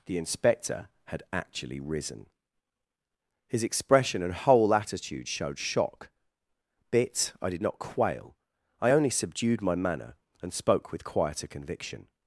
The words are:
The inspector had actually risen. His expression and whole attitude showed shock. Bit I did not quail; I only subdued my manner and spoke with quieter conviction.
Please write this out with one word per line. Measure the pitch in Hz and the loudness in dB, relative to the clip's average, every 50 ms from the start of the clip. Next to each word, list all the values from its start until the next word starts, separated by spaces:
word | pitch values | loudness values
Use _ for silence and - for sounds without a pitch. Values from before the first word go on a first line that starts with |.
| _ | _
The | - 95 | -4 -4
inspector | 87 82 - - - - 120 113 - - - - - - - _ _ _ | -4 -2 -4 -6 2 4 4 4 4 -4 -6 -6 -6 -8 -14 _ _ _
had | - - - - _ | -10 -10 -10 -8 _
actually | - 90 - _ - - - 62 64 69 | -6 -6 -6 _ -10 -10 -8 -8 -8 -8
risen. | 69 76 78 76 71 - 60 53 50 _ _ _ _ _ _ _ _ _ _ _ _ _ _ _ _ _ _ _ _ _ _ _ _ | -6 -4 -4 -4 -4 -8 -10 -12 -16 _ _ _ _ _ _ _ _ _ _ _ _ _ _ _ _ _ _ _ _ _ _ _ _
His | _ - 113 113 | _ -2 -2 0
expression | - - - - - 135 135 127 - - 98 87 | 0 -2 -4 4 6 4 4 6 2 -2 -2 -2
and | 87 90 | -2 -4
whole | - - 139 131 117 110 101 107 | 0 6 6 8 8 8 6 4
attitude | 104 104 - - 90 - - 76 65 62 | 2 0 -2 -8 -10 -8 -10 -10 -10 -8
showed | - - - 90 73 71 - | -8 -6 -6 -6 -6 -6 -6
shock. | - - - 120 87 - - _ - - _ _ _ _ _ _ _ _ _ _ _ _ _ _ _ _ | -8 -2 0 0 0 0 -4 _ -20 -20 _ _ _ _ _ _ _ _ _ _ _ _ _ _ _ _
Bit | - 117 123 - - - - - - - | 2 2 2 2 -2 -4 -4 -4 -4 -6
I | - 92 | -4 -4
did | 90 82 | -4 -2
not | 104 101 - | -2 -2 -4
quail; | _ - - - - 113 95 71 62 - - - _ _ _ _ _ _ _ _ _ | _ -12 -8 0 0 0 0 0 -4 -10 -16 -20 _ _ _ _ _ _ _ _ _
I | - 123 | 2 4
only | 135 160 151 131 | 4 4 4 2
subdued | - - - 87 - - 120 117 117 107 | 0 -2 -4 -4 -4 -2 0 0 0 2
my | 101 92 87 | 2 0 0
manner | 90 92 90 80 67 57 58 - _ _ _ _ _ | 0 0 -2 -2 -4 -8 -14 -18 _ _ _ _ _
and | - 87 - | -10 -8 -8
spoke | - - - 104 85 - - | 0 4 4 4 4 2 -6
with | - 80 | -12 -10
quieter | - - - 101 82 76 76 - - - | -10 -4 0 0 0 0 -2 -8 -10 -10
conviction. | - 73 69 73 85 - - - - 50 50 _ _ _ _ | -12 -12 -8 -10 -10 -10 -10 -12 -12 -14 -16 _ _ _ _